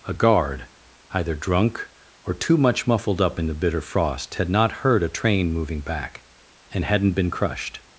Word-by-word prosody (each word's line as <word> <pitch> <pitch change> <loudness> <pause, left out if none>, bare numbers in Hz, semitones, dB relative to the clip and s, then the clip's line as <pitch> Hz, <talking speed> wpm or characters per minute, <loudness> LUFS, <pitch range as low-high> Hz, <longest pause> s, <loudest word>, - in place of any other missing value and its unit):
A - - -3
guard, 65 -2 +2 0.5
either 85 -4 -2
drunk 95 +8 0 0.3
or - - -3
too 165 0 +3
much 125 -3 +3
muffled 110 -4 +1
up 90 -2 +1
in 85 -1 -2
the 80 - -3
bitter 85 +1 -1
frost, - - -2
had 90 0 -2
not 110 +4 +3
heard 125 -8 +2
a 85 - 0
train 95 -7 +1
moving 80 -2 -4
back, - - -7 0.5
and - - -2
hadn't 100 -2 +2
been 90 -1 0
crushed. - - -4
90 Hz, 180 wpm, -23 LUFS, 80-110 Hz, 0.5 s, too